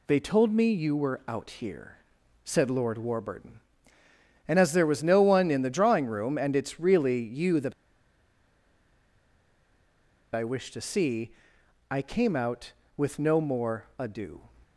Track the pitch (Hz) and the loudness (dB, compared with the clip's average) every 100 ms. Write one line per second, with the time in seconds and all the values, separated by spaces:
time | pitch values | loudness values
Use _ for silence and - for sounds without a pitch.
0 | - 143 - 214 226 220 226 202 156 147 | 2 0 2 2 4 2 2 0 -2 0
1 | 143 127 - 113 - - 113 69 - - | -2 -4 -6 -8 -10 -12 -10 -10 -16 -20
2 | _ _ _ _ - - 127 131 120 113 | _ _ _ _ -4 0 0 0 -2 -4
3 | 117 113 104 92 - 117 _ _ _ _ | -4 -4 -6 -12 -16 -20 _ _ _ _
4 | _ _ _ _ - 170 175 175 156 143 | _ _ _ _ 0 2 4 4 2 2
5 | 160 196 202 190 180 139 131 139 220 196 | 4 6 6 4 4 0 0 2 2 2
6 | 127 107 113 147 143 139 - - 170 185 | 0 -4 -4 -2 0 0 -2 -2 2 4
7 | 135 123 117 127 185 160 127 - _ _ | 4 -2 -4 -4 0 0 -2 -10 _ _
8 | _ _ _ _ _ _ _ _ _ _ | _ _ _ _ _ _ _ _ _ _
9 | _ _ _ _ _ _ _ _ _ _ | _ _ _ _ _ _ _ _ _ _
10 | _ _ _ 113 113 131 - 120 - 208 | _ _ _ -6 -4 -6 -8 -12 -4 -2
11 | 151 113 117 - _ _ _ _ _ 139 | 0 -2 -6 -14 _ _ _ _ _ -6
12 | - 208 240 151 120 120 - _ _ - | -4 0 0 0 -2 -4 -12 _ _ -4
13 | 143 - 151 160 151 123 117 110 - - | -4 0 2 2 2 -2 -2 -4 -10 -10
14 | 123 101 92 - - _ _ | -8 -8 -10 -12 -20 _ _